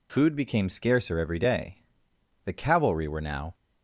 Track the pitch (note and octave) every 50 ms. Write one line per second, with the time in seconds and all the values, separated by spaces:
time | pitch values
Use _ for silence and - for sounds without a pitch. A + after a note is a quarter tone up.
0 | _ _ - C3 C#3+ D#3+ D3+ C#3+ C#3 - - A2 F#2+ F#2 - - - A#2+ B2 B2
1 | - - F2 E2 E2 D#2 E2+ E2+ F#2 B2+ A#2 F2 - - - _ _ _ _ _
2 | _ _ _ _ _ _ _ _ _ G2+ F2+ - - C3+ E3 F3 D3+ A2+ F2 D#2+
3 | D#2 D2+ D2+ D#2 D#2 D2+ C#2+ C#2 D2+ E2 - _ _ _ _ _